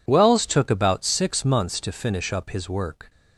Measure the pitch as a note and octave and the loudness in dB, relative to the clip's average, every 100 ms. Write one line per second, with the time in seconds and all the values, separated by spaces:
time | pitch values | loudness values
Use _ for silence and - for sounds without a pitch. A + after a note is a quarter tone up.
0 | - D3 G#3+ A#3+ - D3 B2+ G#2 G2+ F#2 | 2 4 6 4 2 0 2 2 2 0
1 | - - F#3 - C3+ B2+ F2+ - - - | -2 -2 -2 -2 0 0 -2 -6 -8 -6
2 | A#2+ F#2+ - G2 - G2 F2+ F#2+ F2 - | -4 -4 -4 -6 -6 -10 -6 -6 -6 -10
3 | - _ _ | -20 _ _